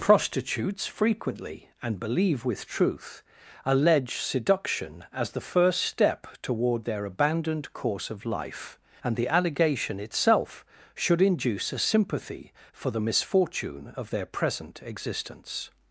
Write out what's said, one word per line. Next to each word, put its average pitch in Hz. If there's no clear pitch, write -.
Prostitutes -
frequently, 101
and 110
believe 135
with 120
truth, -
allege 135
seduction 113
as 131
the -
first 180
step -
toward 120
their 104
abandoned 151
course -
of 104
life, 80
and 117
the 113
allegation 156
itself -
should 170
induce 139
a 131
sympathy 113
for -
the 110
misfortune 107
of 117
their 98
present -
existence. -